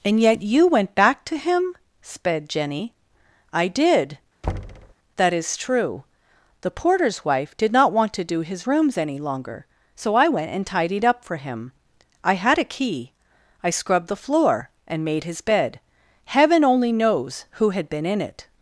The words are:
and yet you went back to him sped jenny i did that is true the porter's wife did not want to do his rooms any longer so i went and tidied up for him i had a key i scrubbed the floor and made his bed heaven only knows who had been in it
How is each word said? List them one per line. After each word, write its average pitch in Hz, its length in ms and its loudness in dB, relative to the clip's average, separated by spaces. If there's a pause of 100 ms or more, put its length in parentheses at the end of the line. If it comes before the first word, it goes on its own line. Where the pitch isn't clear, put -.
and 208 140 2
yet 226 220 4
you 240 240 4
went 247 300 2
back 220 300 2
to 320 120 -6
him 359 400 -2 (240)
sped 156 480 -6
jenny 151 460 -6 (580)
i 170 140 0
did 190 500 0 (1000)
that 175 180 2
is - 240 -4
true 175 460 -4 (580)
the 185 80 -4
porter's 339 560 0
wife 143 320 -2
did 220 140 0
not 254 200 4
want 220 220 0
to 185 100 -6
do 165 180 -4
his 175 260 -8
rooms 294 320 0
any 151 200 -4
longer 135 480 -8 (300)
so 214 180 -2
i 269 140 6
went 170 240 -2
and 190 140 -4
tidied 190 400 -2
up 240 180 2
for 170 140 -8
him 127 340 -10 (500)
i 190 120 2
had 226 240 2
a 269 80 -2
key 160 480 -8 (500)
i 180 60 0
scrubbed 175 380 -2
the 196 140 -6
floor 165 460 0 (180)
and 160 200 -6
made 156 180 -2
his 165 160 -10
bed 185 400 0 (460)
heaven 302 400 4
only 254 260 2
knows 220 600 -2
who 214 180 0
had 180 180 -4
been 151 160 -6
in 196 160 -2
it - 260 -10 (160)